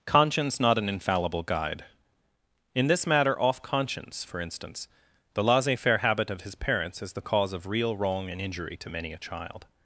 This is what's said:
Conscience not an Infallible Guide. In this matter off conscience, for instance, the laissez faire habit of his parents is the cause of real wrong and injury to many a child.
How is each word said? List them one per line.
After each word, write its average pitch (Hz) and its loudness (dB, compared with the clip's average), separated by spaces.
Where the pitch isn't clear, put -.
Conscience 147 4
not 117 6
an 104 0
Infallible 90 0
Guide. 80 -2
In 127 2
this 175 2
matter 147 4
off 127 2
conscience, - -4
for - -8
instance, - -10
the 104 2
laissez 127 4
faire 117 2
habit 110 2
of 95 -6
his 98 -12
parents 90 -4
is 98 -10
the 101 -8
cause 98 2
of 92 -8
real 113 -2
wrong 95 -2
and 90 -8
injury 90 -6
to - -12
many 82 -6
a 78 -12
child. - -10